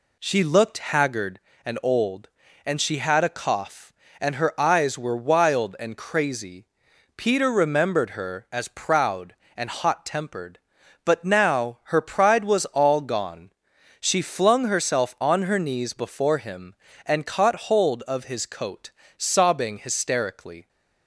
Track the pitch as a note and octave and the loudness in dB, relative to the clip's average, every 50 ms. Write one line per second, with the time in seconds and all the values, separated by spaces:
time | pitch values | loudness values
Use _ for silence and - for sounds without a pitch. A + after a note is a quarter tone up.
0 | _ _ _ _ - - - G3 F#3 D3+ D3 G3 A3 G#3+ - - - - - D3 | _ _ _ _ -8 0 0 0 2 4 6 4 4 4 -2 -12 -8 -2 2 2
1 | C#3+ C#3 A#2+ A2+ G2+ F#2+ F#2 - _ _ _ _ _ B2 A#2 - - B2+ B2+ A#2+ | 2 2 0 -4 -6 -6 -8 -14 _ _ _ _ _ -8 -8 -2 0 0 2 2
2 | A2 G2 F#2+ G2+ G#2+ _ _ _ _ _ _ _ _ - D3 D3+ - - D#3 C#3 | 0 -2 -4 -12 -18 _ _ _ _ _ _ _ _ -6 -4 -4 -2 -4 -4 -4
3 | B2 D#3 D3+ D#3 E3+ E3 _ - - C#3+ A2+ G2+ G2 - - - - - _ _ | 0 2 2 2 2 0 _ -4 -2 -2 -2 -2 -2 -10 -16 -20 -20 -20 _ _
4 | _ _ _ - - C#3+ C#3 B2+ E3 - - - D3 D#3+ F3+ F3 D3 C#3 - C3+ | _ _ _ -6 -4 -4 -2 0 -2 -2 0 0 2 4 4 4 2 0 -2 -4
5 | A#2+ A#2+ A#2+ A#2+ A#2 C3+ D#3+ E3+ E3+ D#3+ C#3+ B2 A2+ G2+ F#2 - A#2 A2+ A2 - | -4 -4 -4 -2 2 2 4 4 6 4 4 2 -2 -2 -6 -10 -12 -12 -12 -14
6 | - - - D#3+ D3 C#3+ C3 A2 A2 F2+ F2+ F#2 - _ _ _ _ _ _ _ | -14 -2 -2 -2 0 0 -4 -8 -10 -12 -16 -18 -20 _ _ _ _ _ _ _
7 | _ _ _ - - A3+ B3 C4+ C4+ C4 A#3+ G#3 E3 D3+ D3 D3 E3 F#3+ F#3 D#3 | _ _ _ -4 -2 0 0 2 0 0 2 2 2 2 2 2 2 2 2 0
8 | B2 G#2 - A2 F#2+ F#2 F#2 F#2+ _ _ - B2 A#2+ - _ - - - D#3+ D#3 | -2 -2 -6 -10 -8 -8 -8 -12 _ _ -8 -8 -8 -8 _ -14 -2 0 2 2
9 | C3+ A2 G2 F#2 F2+ F2+ _ _ _ _ _ - A#2+ A#2 - - - E3+ - - | 2 0 -2 -6 -10 -16 _ _ _ _ _ -10 -10 -8 -8 -2 0 0 0 -2
10 | _ - - D3+ D#3 D3 - F#2+ F2 F2+ F2 _ _ _ _ _ _ _ _ _ | _ -8 -8 -8 -8 -8 -12 -12 -12 -12 -16 _ _ _ _ _ _ _ _ _
11 | _ E3+ E3 - - F#3 G3+ G#3 G#3 F3+ C#3+ B2 A#2+ A#2+ A#2+ _ _ - - D#3+ | _ 2 2 2 2 2 4 4 4 4 2 0 -2 -4 -8 _ _ 0 0 0
12 | - - - - F#3+ G#3 A3+ A#3 G3+ G3+ G#3 F#3 - - - C#3 C#3+ C#3+ D3 D3+ | 0 0 2 4 4 6 6 4 2 2 0 0 0 -2 0 2 4 4 4 2
13 | C#3+ B2 A#2+ G#2+ G2 F2+ E2+ E2 E2+ F#2+ _ _ _ _ _ _ _ _ _ _ | 0 -2 -4 -4 -4 -6 -10 -14 -20 -20 _ _ _ _ _ _ _ _ _ _
14 | - - - F#3+ D#3+ - - - F#3 G#3 A#3 C4 C4 A3 G3+ F3 - - D#3 C3 | -4 -2 -2 -2 -2 -4 -2 4 4 4 4 4 2 0 -2 -2 0 0 0 0
15 | B2 - - _ B2+ C#3+ E3+ F#3+ F#3+ F3 G#3 G3 E3+ D3 B2+ B2 B2 A2+ - - | 0 0 -2 _ 0 0 2 2 0 -2 -2 -2 -2 -4 -4 -4 -4 -6 -6 -8
16 | A#2+ - - - C#3 D3 D#3 C#3+ A#2 A2+ F#2 F2+ F2+ F2+ - _ _ _ - - | -10 -10 -4 -2 0 0 0 0 -2 -10 -12 -12 -14 -18 -20 _ _ _ -20 -16
17 | - - D3+ D#3 D3+ - - - G3 A#3 A3+ - - - A3 G#3+ F#3+ D#3 B2 A#2+ | -2 -2 -2 -2 -2 -6 0 2 2 2 2 0 -2 2 2 4 4 2 0 -2
18 | - - C3+ C3 B2 - C3 A2+ - _ - - B2+ G2+ F#2 _ - - _ _ | -6 -6 -6 -6 -6 -8 -8 -8 -8 _ -8 -8 -8 -8 -8 _ -18 -20 _ _
19 | _ - _ _ - - - G3 F3+ F3+ E3+ C#3 B2+ A2 G#2 G2+ - B2+ - - | _ -20 _ _ -6 0 2 4 4 4 2 0 -2 -6 -6 -10 -8 -6 -6 -4
20 | - - C3 B2 A2 F#2+ - - _ F2+ E2+ E2+ E2+ _ _ _ _ _ _ _ | -2 -2 0 0 -2 -4 -6 -12 _ -16 -16 -16 -18 _ _ _ _ _ _ _
21 | _ | _